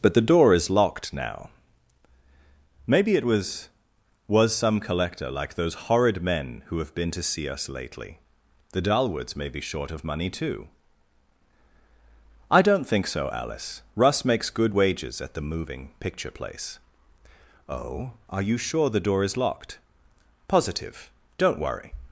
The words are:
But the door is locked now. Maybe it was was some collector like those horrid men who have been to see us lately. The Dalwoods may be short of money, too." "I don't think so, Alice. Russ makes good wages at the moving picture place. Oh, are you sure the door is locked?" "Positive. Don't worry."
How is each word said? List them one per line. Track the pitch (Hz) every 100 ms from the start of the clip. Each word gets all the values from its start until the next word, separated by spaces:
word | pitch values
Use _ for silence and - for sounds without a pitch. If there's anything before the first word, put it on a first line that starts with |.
But | 196
the | -
door | 113 170 127
is | 87 -
locked | 98 95 - -
now. | 69 60 - - _ _ _ _ _ _ _ _ _ _ _ _ _ -
Maybe | 151 208
it | 180
was | 117 107 92 - - _ _ _ _ _ -
was | 107 113
some | - 113 107
collector | - 90 87 - 65
like | 69 71
those | - 85 - -
horrid | 117 123 92
men | 90 82 65 58 -
who | 82
have | 78
been | - 85
to | 87
see | 82 - 71
us | 65 -
lately. | 65 64 - 52 - _ _ _ _ _
The | 95
Dalwoods | 92 110 127 76 62
may | 71 71
be | 71
short | - 78 71
of | 78
money, | 78 76 92
too." | - 160 - - _ _ _ _ _ _ _ _ _ _ _ _ _ _ - _ _ _
"I | 165
don't | 185 196
think | - 104 -
so, | - 69
Alice. | 57 58 53 - - -
Russ | - 131 143
makes | 131 113 -
good | - 113
wages | 101 98 - 62 -
at | 69
the | 76
moving | 76 82 76 65 69 _
picture | 95 - -
place. | - - 50 - - _ _ _ _ - - _ _ -
Oh, | 67 62 73 123 - -
are | 98
you | 98 117
sure | - 160 143
the | 107 101
door | 98
is | 98 127
locked?" | 127 - - - _ _ _ _ _ _ -
"Positive. | 185 104 - - - - _ _ -
Don't | 185 -
worry." | 73 - - - -